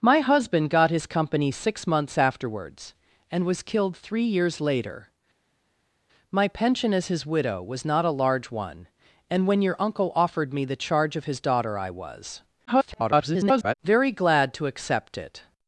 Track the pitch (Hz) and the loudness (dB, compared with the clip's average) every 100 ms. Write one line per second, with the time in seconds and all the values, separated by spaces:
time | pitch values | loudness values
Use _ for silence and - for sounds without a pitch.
0 | 226 302 254 285 226 165 151 165 160 165 | 6 4 4 2 4 0 2 4 4 2
1 | - 165 151 151 143 - 220 214 - 156 | -2 -2 0 0 0 0 -4 -4 0 0
2 | 143 - 131 - 123 107 78 - - _ | 0 2 2 2 -8 -6 -12 -16 -20 _
3 | _ _ _ 175 180 180 - 214 196 170 | _ _ _ -2 0 -2 -2 -2 -2 -4
4 | - 226 233 185 175 156 147 131 104 - | -6 -2 0 2 0 0 0 0 -2 -12
5 | - _ _ _ _ _ _ _ _ _ | -18 _ _ _ _ _ _ _ _ _
6 | _ _ _ 190 202 - 233 254 233 190 | _ _ _ 0 0 0 0 2 2 0
7 | - 170 139 160 131 95 90 127 156 151 | 0 -4 0 0 0 -4 -8 -6 0 0
8 | 170 135 131 131 117 113 95 80 90 _ | 0 2 2 0 -2 -8 -8 -12 -20 _
9 | _ _ _ 180 190 202 190 - 208 - | _ _ _ 0 2 2 2 0 -4 -2
10 | 180 160 175 - 147 139 135 135 - 156 | -2 2 0 0 -4 -4 -4 -6 0 0
11 | 156 156 151 131 143 123 113 101 95 90 | 0 -4 -6 -4 0 0 0 -4 -6 -10
12 | 80 60 - - _ _ - 254 - - | -14 -14 -16 -18 _ _ 0 0 0 -2
13 | 113 151 147 175 202 254 104 123 170 226 | 2 2 2 0 2 2 0 -4 2 2
14 | 269 196 175 151 131 - 147 - - 120 | 2 0 4 4 2 -2 -6 -6 -2 -2
15 | _ - 76 - - _ | _ -14 -14 -18 -20 _